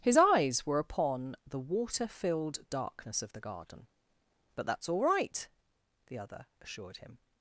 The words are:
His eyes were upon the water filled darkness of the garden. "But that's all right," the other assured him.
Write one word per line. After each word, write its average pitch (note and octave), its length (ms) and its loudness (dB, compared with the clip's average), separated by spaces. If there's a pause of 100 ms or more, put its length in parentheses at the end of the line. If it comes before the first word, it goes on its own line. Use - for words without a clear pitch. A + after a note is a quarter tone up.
His B3 160 6
eyes B3+ 480 6
were D3 140 2
upon C3+ 560 -2 (120)
the C3+ 120 -6
water A3 480 -2
filled D#3+ 640 -2
darkness B2 520 -6
of G#2+ 120 -10
the G#2+ 60 -12
garden. G#2 480 -10 (680)
"But - 100 -4
that's - 240 -4
all F3+ 140 0
right," - 440 0 (600)
the B2+ 100 -10
other - 300 -12 (140)
assured F#2 360 -12
him. - 240 -18 (220)